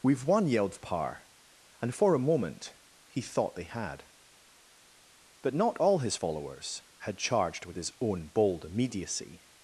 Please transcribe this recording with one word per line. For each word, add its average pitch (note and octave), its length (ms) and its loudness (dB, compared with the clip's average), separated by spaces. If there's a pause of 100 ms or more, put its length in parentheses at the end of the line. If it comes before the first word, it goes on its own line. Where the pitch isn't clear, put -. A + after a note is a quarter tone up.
"We've C3 220 4
won!" F#3+ 220 6
yelled G#2+ 340 2
Parr, D#2 480 -4 (500)
and A#2+ 140 -2
for F#3+ 240 4
a B2+ 100 0
moment B2+ 500 -2 (340)
he C3+ 120 -4
thought - 360 -2
they F2 80 -8
had. F2 400 -8 (1400)
But C3 120 -2
not G#3 240 0
all F#3 220 4
his A#2 160 -2
followers D2 680 -6 (180)
had G#2 160 -6
charged F#2+ 480 0
with F2 120 -12
his E2+ 240 -6
own F2+ 280 -2
bold F#2+ 360 2
immediacy. F#2 800 -6 (180)